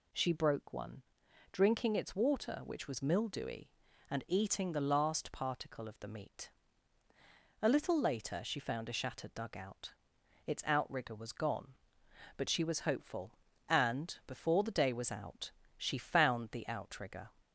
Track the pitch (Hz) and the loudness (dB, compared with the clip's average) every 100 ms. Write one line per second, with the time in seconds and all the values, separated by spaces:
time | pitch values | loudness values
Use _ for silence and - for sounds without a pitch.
0 | _ - 180 165 156 143 - 131 117 123 | _ 0 0 4 4 2 -2 -6 -6 -10
1 | _ _ _ - - - 202 226 226 214 | _ _ _ -20 -12 4 4 6 2 0
2 | - 190 254 277 - - 131 - - 135 | -2 2 2 2 -2 -8 -6 -8 -6 -2
3 | 139 185 226 - 64 104 - _ _ _ | 2 2 2 -4 -4 -6 -12 _ _ _
4 | - 139 - 185 214 - 185 151 139 143 | -6 -6 2 2 2 0 0 0 2 4
5 | 156 156 - - 131 123 - - 110 - | 2 0 -6 -4 -4 -4 -8 -8 -10 -8
6 | 104 107 95 - - _ _ _ _ _ | -10 -10 -12 -16 -18 _ _ _ _ _
7 | _ - - - _ _ 220 285 - 330 | _ -20 -20 -20 _ _ 4 4 4 2
8 | 202 117 - 87 107 143 - 117 113 117 | 2 0 -4 -6 -4 -6 -4 -4 -4 -4
9 | 127 - - - 120 98 95 - - - | -4 -6 -10 -8 -8 -8 -12 -12 -16 -18
10 | _ _ _ _ - 147 - 147 - 135 | _ _ _ _ -4 -4 2 2 2 -4
11 | - 110 113 - 156 117 - - _ _ | -6 -8 -8 -2 0 0 -6 -20 _ _
12 | - - - - 135 - 160 160 170 131 | -20 -20 -18 -4 0 0 0 0 0 -2
13 | - 110 95 _ _ _ - 156 120 127 | -4 -8 -8 _ _ _ 2 4 4 0
14 | 165 - - 131 - 170 208 196 135 120 | -6 -10 -12 -4 2 4 4 2 2 2
15 | 123 104 95 - - - - - - 131 | -4 -6 -8 -10 -10 -10 -20 -8 -4 -4
16 | - 170 147 120 113 120 - 113 95 - | 2 6 6 6 -2 -6 -4 -6 -6 -10
17 | 104 92 95 _ _ | -8 -8 -12 _ _